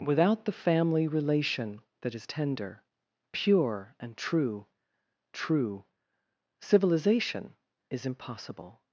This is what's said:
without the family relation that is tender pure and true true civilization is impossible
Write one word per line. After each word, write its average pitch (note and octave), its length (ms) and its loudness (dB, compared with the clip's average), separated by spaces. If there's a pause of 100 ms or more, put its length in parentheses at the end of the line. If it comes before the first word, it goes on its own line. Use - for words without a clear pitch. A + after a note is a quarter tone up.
without E3 440 2
the - 60 -2
family E3 560 2
relation D3 760 -2 (180)
that A#2 140 -6
is A2+ 100 -10
tender B2 640 -6 (480)
pure A#2+ 640 2
and A#2 180 -12
true A#2+ 500 -2 (680)
true A2+ 520 -2 (760)
civilization F#3+ 960 2 (340)
is C3 160 -4
impossible A2+ 760 -10 (100)